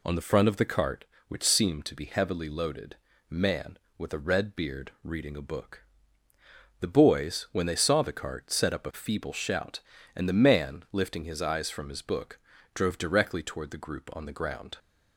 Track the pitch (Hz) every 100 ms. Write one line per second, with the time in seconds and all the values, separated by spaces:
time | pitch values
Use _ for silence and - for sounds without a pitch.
0 | - 87 - 104 107 101 113 - 71 -
1 | - _ _ - - - 104 76 - -
2 | 76 - 95 87 78 76 82 69 - -
3 | _ _ _ 85 98 80 - 87 _ -
4 | 82 78 73 92 104 98 78 67 65 _
5 | 73 80 71 71 71 71 - - _ _
6 | _ _ _ _ - - - _ 87 131
7 | 147 71 76 - - 98 87 82 - 151
8 | - - 65 64 - - 95 - - -
9 | - 104 - - - 90 - - _ -
10 | - - 90 95 139 98 69 71 - 98
11 | 95 85 78 78 80 80 78 - 71 69
12 | - 82 - - _ - _ - 95 85
13 | 85 98 - 90 - - 73 80 - 69
14 | - 80 76 71 80 - - - _ _
15 | _